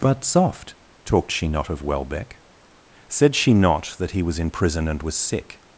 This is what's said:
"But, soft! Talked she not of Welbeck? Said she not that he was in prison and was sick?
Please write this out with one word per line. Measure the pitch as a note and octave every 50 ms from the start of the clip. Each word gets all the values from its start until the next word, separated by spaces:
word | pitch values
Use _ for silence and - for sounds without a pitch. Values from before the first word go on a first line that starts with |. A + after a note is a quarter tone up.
"But, | - C3+ C3+ C3 -
soft! | - - F3 F#3 C#3+ - - - - - _ _ _ _ _ _
Talked | - A2+ F2+ - -
she | - - F2
not | D#2 D#2 D2+ C#2 -
of | E2 C#2+ D2
Welbeck? | C#2+ D2 C#2 C2+ C2 D2 D2+ - - - - _ _ _ _ _ _ _ _ _ _ _ - -
Said | _ - - C#3+ D3 C3
she | - - C3+ A#2
not | G2+ F#2+ F2+ D#2 D#2 - - - -
that | F2+ E2+ -
he | G2 F2
was | E2+ D#2 E2
in | E2 D#2+
prison | - - G2 E2+ D#2 E2 D#2+
and | D#2 D#2 C#2+
was | D#2 D#2+ -
sick? | - - - A2+ F#2 - - - - _ _ _